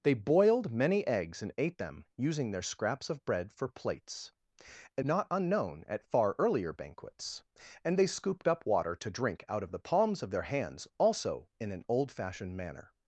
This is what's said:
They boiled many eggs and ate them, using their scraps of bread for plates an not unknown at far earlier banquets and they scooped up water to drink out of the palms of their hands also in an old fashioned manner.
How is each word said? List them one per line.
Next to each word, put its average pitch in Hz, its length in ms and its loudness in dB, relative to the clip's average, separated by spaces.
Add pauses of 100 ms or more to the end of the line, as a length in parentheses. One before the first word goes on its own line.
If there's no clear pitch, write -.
They 143 120 6
boiled 180 560 4
many 151 340 2
eggs 87 360 0
and 104 160 -6
ate 165 200 -2
them, 80 280 -8 (120)
using 139 340 0
their 92 100 -2
scraps - 480 -4
of 151 160 -6
bread 95 260 0
for - 160 -6
plates - 640 -8 (680)
an 135 80 -2
not 156 280 0
unknown 175 560 -2
at - 180 -6
far 110 320 4
earlier 127 360 2
banquets - 720 -12 (400)
and 175 140 2
they 190 100 6
scooped - 400 -2
up 165 200 2
water 87 280 2
to - 160 -8
drink 104 380 -2
out 104 140 -2
of 90 80 -8
the 92 80 -6
palms 208 420 2
of 101 100 -6
their 92 120 0
hands 92 440 -4 (120)
also 107 500 0 (100)
in 104 120 -4
an 90 180 -8
old 127 220 2
fashioned 92 440 -6
manner. 78 380 -10 (160)